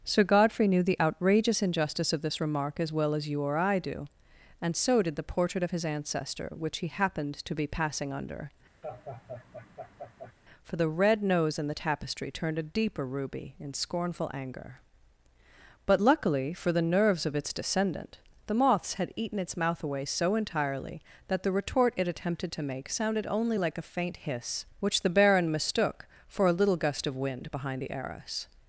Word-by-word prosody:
Sir 215 - +5
Godfrey 210 +3 +6
knew 180 -2 +4
the 185 0 +1
outrageous 200 +7 +4
injustice 165 -4 +1
of 165 -3 -1
this 155 +1 -3
remark 150 -1 -2
as 165 -2 -1
well 150 -1 +1
as 150 0 -3
you 145 0 -2
or 145 +2 -1
I 190 +3 +3
do; 145 -3 -7 0.5
and 170 0 -1
so 245 - +4
did 165 -5 -4
the 160 - -4
portrait 180 +4 -1
of 175 - -1
his 175 -1 -2
ancestor, 150 -3 -4
which 160 -1 -4
he 180 - -4
happened 155 -5 -2
to 170 - -5
be 155 -2 -2
passing 145 -2 -3
under, 140 +1 -8 2.1
for - - -8
the 165 -2 +1
red 205 +6 +4
nose 170 -6 +2
in 150 -2 -3
the 150 - -4
tapestry 145 -3 -4
turned 160 -1 -3
a - - -1
deeper 160 -3 -2
ruby 135 +1 -7
in 140 - -10
scornful 175 +2 -3
anger. 135 -2 -10 1.1
But, 195 0 +5
luckily 185 - +3
for 175 -1 -1
the 170 0 +2
nerves 185 0 +3
of 150 -1 -2
its 145 - -2
descendant, 190 -4 -2 0.3
the 210 - -2
moths 250 -6 +3
had 180 -3 -4
eaten 215 -2 -4
its 180 -1 -4
mouth 165 0 -1
away 140 -2 -3
so 170 +7 +1
entirely, 155 -6 -3 0.3
that 190 0 -1
the 195 - +2
retort 240 +5 +2
it 185 -1 0
attempted 175 0 -4
to 155 - -5
make 135 -1 -6
sounded 220 -1 -1
only 225 +2 0
like 170 -6 -1
a 165 - -6
faint 175 +2 -5
hiss, 125 -7 -5
which 200 +1 +2
the 190 - +1
Baron 195 -3 +6
mistook 175 +7 0 0.2
for 200 -3 +2
a 175 - +5
little 195 0 +3
gust 150 -3 -1
of 150 -3 -3
wind 135 +3 -5
behind 135 -2 -5
the 135 - -6
arras. - - -7
170 Hz, 185 wpm, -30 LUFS, 150-195 Hz, 2.1 s, Godfrey